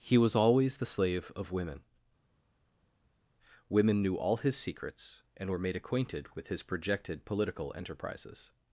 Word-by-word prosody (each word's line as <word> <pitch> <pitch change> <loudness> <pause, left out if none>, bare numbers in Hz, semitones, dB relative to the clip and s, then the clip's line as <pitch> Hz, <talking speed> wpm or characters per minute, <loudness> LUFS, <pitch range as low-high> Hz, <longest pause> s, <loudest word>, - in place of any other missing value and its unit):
He 125 - +6
was 115 0 +6
always 130 +5 +6
the 120 -3 +1
slave 90 -2 +1
of 95 -2 -8
women. 85 -6 -5 1.9
Women 105 0 +5
knew 95 -2 +1
all 110 - +1
his 135 +3 +1
secrets, - - -3 0.2
and 95 0 -6
were 90 -1 -2
made 90 0 0
acquainted 125 - -3
with - - -10
his - - -3
projected 100 +3 -3
political 105 -1 -3
enterprises. - - -9
100 Hz, 145 wpm, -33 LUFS, 90-115 Hz, 1.9 s, He